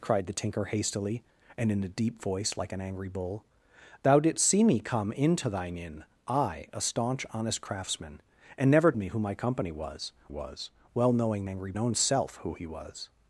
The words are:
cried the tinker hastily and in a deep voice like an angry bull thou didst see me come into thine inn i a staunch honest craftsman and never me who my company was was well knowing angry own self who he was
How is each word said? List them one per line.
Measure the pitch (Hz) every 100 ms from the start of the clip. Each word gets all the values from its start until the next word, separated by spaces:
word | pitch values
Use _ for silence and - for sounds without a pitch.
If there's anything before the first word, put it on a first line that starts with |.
cried | - 104 92
the |
tinker | 101 107 107
hastily | 101 107 98 107 101 120 _ _ _ -
and | 113
in | 101
a | 95
deep | 90 113 117
voice | - 95 104 -
like | 92
an | 95
angry | 95 95 95
bull | 95 90 104 _ _ _ - - -
thou | 135 143
didst | 156 - -
see | 196
me | 226 117
come | - 117 101
into | 120 151 175 127
thine | 95 90 87
inn | 85 78 - _ -
i | 131 120 76 -
a | 110
staunch | - 120 117 131 -
honest | 113 113 -
craftsman | - 101 92 - 73 76 _ _ - -
and | 135
never | 151 165 113
me | 92
who | 110
my | 104
company | 101 123 127 92
was | 78 78 73 - _ -
was | 71 71 69 - _ _
well | 120 123
knowing | 120 113 104
angry | 98 95 95 98
own | 120
self | 107 - 135 - -
who | 90
he | 78
was | 82 80 90 - - _